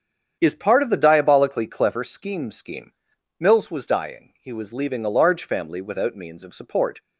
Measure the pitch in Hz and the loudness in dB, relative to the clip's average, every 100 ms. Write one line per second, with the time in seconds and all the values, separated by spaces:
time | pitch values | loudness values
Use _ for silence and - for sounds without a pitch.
0 | _ _ _ _ 160 - 196 254 262 175 | _ _ _ _ 0 0 2 2 2 2
1 | 151 156 147 143 139 123 113 - 113 113 | 4 4 6 4 4 0 -6 0 0 0
2 | 120 - 196 190 120 - - 73 58 _ | -8 -10 -8 -6 -6 -10 -12 -14 -14 _
3 | _ _ _ _ 175 220 - 156 - 104 | _ _ _ _ 4 4 2 -8 -2 -2
4 | 78 57 _ _ 131 113 101 120 143 123 | -2 -12 _ _ -10 -10 -8 -6 -4 -4
5 | 107 110 165 175 - 104 80 90 98 95 | -2 2 2 2 -4 -6 -4 -8 -8 -4
6 | 113 104 85 85 92 - - 202 104 - | -4 -6 -14 -14 -16 -16 -6 -2 -2 -4
7 | _ | _